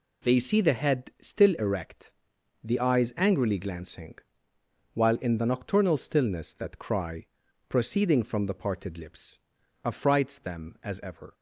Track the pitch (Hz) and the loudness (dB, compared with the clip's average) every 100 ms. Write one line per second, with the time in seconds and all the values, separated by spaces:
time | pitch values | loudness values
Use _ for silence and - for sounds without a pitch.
0 | _ _ 127 127 123 214 180 120 143 135 | _ _ 2 2 2 2 2 2 0 -2
1 | - _ - - 202 175 104 98 - - | -4 _ -14 4 4 6 0 -2 -6 -18
2 | - _ _ _ _ _ 110 117 127 127 | -20 _ _ _ _ _ -4 0 2 2
3 | 120 - 202 170 117 98 98 87 90 - | 2 0 0 2 2 0 -2 -6 -10 -12
4 | 82 - _ _ _ _ _ _ _ - | -14 -16 _ _ _ _ _ _ _ 0
5 | 113 117 127 113 117 127 - 202 196 151 | 2 2 0 0 0 -2 0 2 4 0
6 | - 151 120 87 80 - - - - 104 | 0 0 0 -2 -8 -10 -12 -10 -4 -2
7 | 85 82 - _ _ _ _ 127 117 202 | -2 -8 -14 _ _ _ _ -2 0 0
8 | 196 139 107 107 101 95 101 92 95 85 | 2 2 2 -2 -2 -4 -4 -4 -8 -10
9 | 78 - - - _ _ _ _ 127 - | -14 -14 -14 -16 _ _ _ _ -8 -2
10 | 143 143 135 - 92 85 80 - 110 95 | 2 2 0 -6 -10 -10 -12 -10 -8 -8
11 | 98 87 92 _ | -10 -14 -20 _